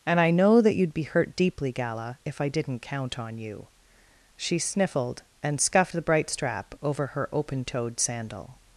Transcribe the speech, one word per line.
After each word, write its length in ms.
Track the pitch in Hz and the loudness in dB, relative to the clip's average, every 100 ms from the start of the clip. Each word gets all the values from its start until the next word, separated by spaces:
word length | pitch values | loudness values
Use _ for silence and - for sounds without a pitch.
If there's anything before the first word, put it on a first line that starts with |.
And 140 | - 170 | 2 4
I 120 | 170 | 6
know 300 | 170 196 233 | 6 8 8
that 140 | 214 | 6
you'd 180 | 185 180 | 4 0
be 100 | 160 | 0
hurt 320 | 139 170 - | 0 0 0
deeply, 360 | - 185 - 139 | 2 0 0 -6
Gala! 460 | 123 120 113 113 127 | -4 -6 -6 -8 -8
if 160 | - - | -10 -4
I 80 | 143 | -2
didn't 320 | 151 143 123 | -2 -4 -6
count 380 | - 139 131 - | -6 -6 -6 -6
on 180 | 113 113 | -8 -8
you." 300 | 110 101 - _ _ _ _ _ _ | -10 -10 -14 _ _ _ _ _ _
She 220 | - - 170 | -10 -2 -2
sniffled 680 | - 202 185 147 123 123 _ _ | 0 0 0 0 -2 -6 _ _
and 180 | 147 143 | -4 0
scuffed 340 | - 190 180 | 4 4 2
the 100 | 170 | -2
bright 280 | 160 156 147 | 2 2 2
strap 440 | - 135 104 - - | -4 -4 -4 -8 -6
over 260 | 147 143 135 | -4 -2 -4
her 200 | 143 127 | -4 -4
open 320 | 147 143 135 | -4 -4 -6
toed 340 | 123 127 117 117 | -4 -4 -4 -2
sandal. 600 | - 117 110 104 101 131 _ | -4 -4 -8 -10 -14 -20 _